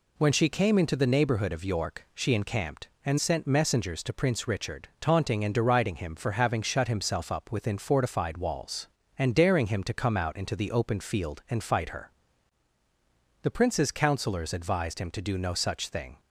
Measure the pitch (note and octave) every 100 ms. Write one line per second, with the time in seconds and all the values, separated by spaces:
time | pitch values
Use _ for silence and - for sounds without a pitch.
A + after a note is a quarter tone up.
0 | _ _ D3+ - D#3+ - G3+ G3+ E3 C3+
1 | C3 C3+ D3 G#2+ G2 E2 F#2+ E2+ D#2+ -
2 | _ - - A2 G2 A#2 D#2+ - - _
3 | C#3 C#3+ - E3 C#3+ C#3 D#3 C3 G2 D#2+
4 | - - C3+ A#2 - G2 - C#2+ - _
5 | - E3 C#3+ G#2+ G#2 G#2 A#2 B2 G#2 E2
6 | F2 E2 G#2 G2+ A#2+ A2+ - C#3 A#2+ G#2+
7 | - F#2 - E2 - G#2 - G2+ - C#3
8 | B2+ - E2+ D#2+ E2+ C#2 - - - _
9 | _ - C3+ A2+ F3+ F3+ G#2 G#2+ F#2+ -
10 | B2+ G2+ E2 F2 F#2+ G2 G#2 A#2+ A2+ G#2
11 | - G#2+ D#2+ - - A#2 - G#2 D#2+ -
12 | - _ _ _ _ _ _ _ _ _
13 | _ _ _ _ D3 - B3 - C#3 -
14 | D3+ C#3+ - F#2 D#2+ F2+ E2+ F2+ E2+ -
15 | F2+ G#2+ F#2 F#2+ F#2 F2 - E2+ - E2
16 | C2 C#2 _